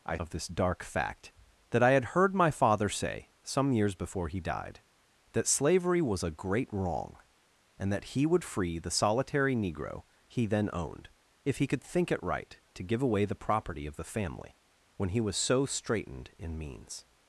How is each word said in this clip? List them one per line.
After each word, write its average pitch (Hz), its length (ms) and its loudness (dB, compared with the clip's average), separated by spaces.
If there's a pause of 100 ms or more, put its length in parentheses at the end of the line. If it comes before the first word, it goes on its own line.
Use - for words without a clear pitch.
I 82 120 -4
of 85 120 -4
this - 180 -6
dark 90 360 0
fact, - 480 -6 (380)
that 117 120 4
I 123 100 8
had 135 140 6
heard 190 280 2
my 180 160 4
father 107 380 4
say, 55 420 -4 (120)
some 135 300 0
years 104 220 4
before 87 340 -6
he 87 120 -6
died, 55 400 -6 (520)
that - 160 0
slavery 175 540 2
was 104 220 0
a 85 60 0
great 95 420 -2
wrong, 71 460 -4 (600)
and 95 120 0
that - 240 -4
he 135 100 2
would 170 180 2
free 87 360 -2
the 87 120 -6
solitary 131 640 2
Negro 76 480 -4 (240)
he 123 200 0
then 104 260 2
owned 60 360 -6 (360)
if 139 140 -2
he 139 80 2
could 139 160 -2
think 180 280 -2
it 151 120 -2
right 82 360 -4 (140)
to - 100 -12
give 113 200 0
away 104 220 4
the 98 100 -4
property 85 500 -2
of 73 120 -8
the 82 60 -10
family 71 540 -6 (400)
when 101 120 0
he 113 120 0
was 101 160 0
so 135 280 2
straitened 82 760 -4
in 82 180 -6
means. 69 480 -12 (240)